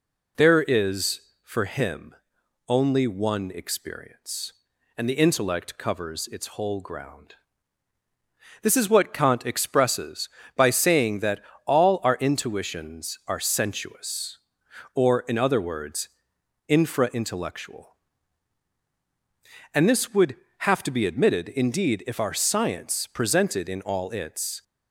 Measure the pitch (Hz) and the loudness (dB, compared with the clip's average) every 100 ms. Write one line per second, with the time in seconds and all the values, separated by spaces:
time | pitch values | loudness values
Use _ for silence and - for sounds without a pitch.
0 | _ _ _ - 156 165 143 117 98 98 | _ _ _ 4 6 6 4 2 2 -2
1 | - - _ _ _ 120 101 - 110 73 | -4 -6 _ _ _ -4 -4 -2 -4 -4
2 | - _ _ _ _ _ - 127 139 135 | -14 _ _ _ _ _ -2 2 2 2
3 | 127 95 107 107 92 87 - - - - | 0 -2 -2 -2 -6 -10 -10 -10 -10 -16
4 | - _ - - - _ _ _ _ - | -16 _ -12 -10 -12 _ _ _ _ -6
5 | 117 135 160 - 98 87 - - 117 90 | -4 2 2 2 -2 -4 -6 -8 -6 -6
6 | 82 80 - 104 - - 104 101 90 78 | -8 -10 -12 -12 -12 -8 -6 -6 -8 -12
7 | 69 73 73 - _ _ _ _ _ _ | -14 -20 _ -20 _ _ _ _ _ _
8 | _ _ _ _ - - 220 262 202 214 | _ _ _ _ -20 -4 0 2 6 4
9 | 170 - 143 120 - - - 147 127 - | 4 2 2 2 -2 -4 0 2 2 0
10 | 76 - - - - - 131 - 180 165 | -8 -10 -12 -14 -10 4 4 4 4 4
11 | 113 104 107 101 - - - 147 185 190 | 2 0 -2 -2 -8 -12 0 4 4 4
12 | 127 123 135 139 127 101 92 87 78 80 | 0 2 0 0 -2 -4 -6 -8 -12 -12
13 | - - - 90 - - 104 - - - | -12 -12 -6 -4 -2 -2 -2 -4 -12 -12
14 | - - - - _ _ _ - - - | -10 -10 -10 -14 _ _ _ -20 -6 0
15 | 127 123 - 117 131 131 87 78 76 - | 2 2 0 0 2 2 -2 -8 -8 -8
16 | - _ _ _ _ _ - 151 160 - | -10 _ _ _ _ _ 0 2 2 0
17 | 123 120 107 92 82 - - 78 - _ | 0 0 -6 -6 -8 -10 -16 -18 -20 _
18 | _ _ _ _ _ _ _ _ _ _ | _ _ _ _ _ _ _ _ _ _
19 | _ _ _ _ _ - - 147 180 254 | _ _ _ _ _ -20 -4 2 4 4
20 | - 202 170 123 _ _ - 190 165 127 | 2 4 2 2 _ _ 0 0 0 0
21 | 98 82 220 90 85 - 127 156 180 104 | 0 2 2 2 -4 -2 0 2 0 0
22 | - 117 104 85 - 208 220 87 - - | -4 -4 -4 -2 -2 0 -2 -4 -6 -6
23 | - - 113 170 196 98 87 95 98 98 | -6 -2 2 2 2 -2 -6 -8 -4 -6
24 | 92 110 78 - - - _ _ _ | -4 -8 -8 -8 -10 -10 _ _ _